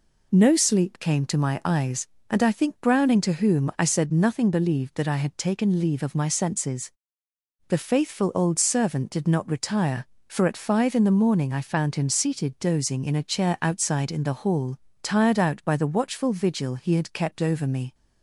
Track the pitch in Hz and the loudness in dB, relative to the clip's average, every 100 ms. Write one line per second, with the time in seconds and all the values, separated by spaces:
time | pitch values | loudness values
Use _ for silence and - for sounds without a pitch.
0 | _ _ _ 185 226 320 - 202 180 - | _ _ _ 6 6 6 2 2 0 -2
1 | 170 147 139 147 139 135 - 165 131 127 | -2 0 0 0 0 -2 0 0 -2 -6
2 | - - _ 196 233 208 302 - 240 254 | -10 -16 _ 2 2 2 -4 0 0 2
3 | 277 226 185 160 214 160 135 - 170 - | 4 2 0 0 2 2 0 0 0 0
4 | 151 160 214 247 220 170 170 143 131 - | 0 2 2 2 0 2 0 -2 -4 -4
5 | 151 143 147 - 175 190 208 180 170 143 | -2 -2 -4 -4 -4 -2 0 2 0 -2
6 | 147 151 151 - 175 - 139 127 - _ | -2 -2 -2 -2 -2 -4 -6 -6 -10 _
7 | _ _ _ _ _ _ _ 170 - 262 | _ _ _ _ _ _ _ -4 0 0
8 | 302 - 190 - 175 165 - 247 214 143 | 0 -2 -2 2 0 0 0 0 0 -2
9 | 131 170 156 165 - 156 - 214 165 127 | -4 -2 0 0 0 -6 -2 0 0 -2
10 | - - _ - 180 - - 214 247 240 | -8 -20 _ 0 0 0 -2 2 2 2
11 | 202 196 220 196 139 135 - 165 151 147 | 4 4 4 2 0 -4 -2 0 0 0
12 | 139 - 285 269 143 - 180 160 139 131 | -2 0 -2 -2 -6 -2 -2 0 -2 -4
13 | 139 151 151 - 185 175 165 165 - 147 | -2 -4 -2 -2 0 0 -2 -2 -2 -2
14 | 139 160 143 135 202 170 127 135 - _ | -2 -2 -4 -2 -2 -2 -2 -8 -16 _
15 | - 208 220 208 170 143 - 151 151 180 | -2 2 2 2 0 0 -2 0 0 0
16 | 269 - 262 190 190 - 131 127 - 170 | -4 -2 -2 0 -2 -2 -6 -4 0 0
17 | 165 - 165 - 160 160 139 131 127 _ | 0 -4 -6 -2 -2 0 -2 -4 -6 _
18 | _ _ | _ _